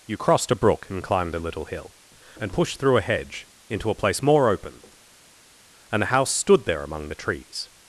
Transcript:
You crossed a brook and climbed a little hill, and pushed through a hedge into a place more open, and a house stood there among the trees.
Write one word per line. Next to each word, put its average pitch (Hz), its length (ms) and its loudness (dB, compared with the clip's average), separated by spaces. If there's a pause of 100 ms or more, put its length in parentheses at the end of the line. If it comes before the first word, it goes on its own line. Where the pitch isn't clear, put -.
You 104 120 -6
crossed - 340 2
a 120 40 4
brook 98 340 2
and 92 140 -6
climbed 87 320 -2
a 85 40 -4
little 82 260 -6
hill, 90 280 -12 (460)
and 110 140 -6
pushed - 260 -2
through 135 180 4
a 104 40 4
hedge 76 460 -4 (220)
into 107 200 -4
a 98 60 0
place 98 260 0
more 143 280 6
open, 82 340 -4 (1080)
and 107 120 2
a 95 40 0
house 127 240 2
stood 185 340 4
there 76 180 -2
among 76 260 -8
the 78 80 -8
trees. - 540 -8 (180)